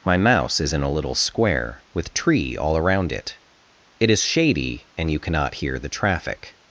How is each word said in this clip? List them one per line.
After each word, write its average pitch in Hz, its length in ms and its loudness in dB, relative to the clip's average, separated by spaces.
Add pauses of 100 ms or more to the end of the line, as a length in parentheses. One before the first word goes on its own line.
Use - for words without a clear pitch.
"My 90 140 2
mouse 95 420 2
is 76 140 0
in 73 80 0
a 69 100 0
little 71 240 -2
square 65 680 -2 (100)
with - 200 -6
tree 101 440 0
all 78 180 0
around 90 360 2
it; - 260 -10 (640)
it 110 100 4
is 107 140 4
shady 80 720 0
and 80 140 0
you 76 80 0
cannot 76 360 -2
hear 65 220 -4
the 65 120 -8
traffic. - 680 -4 (120)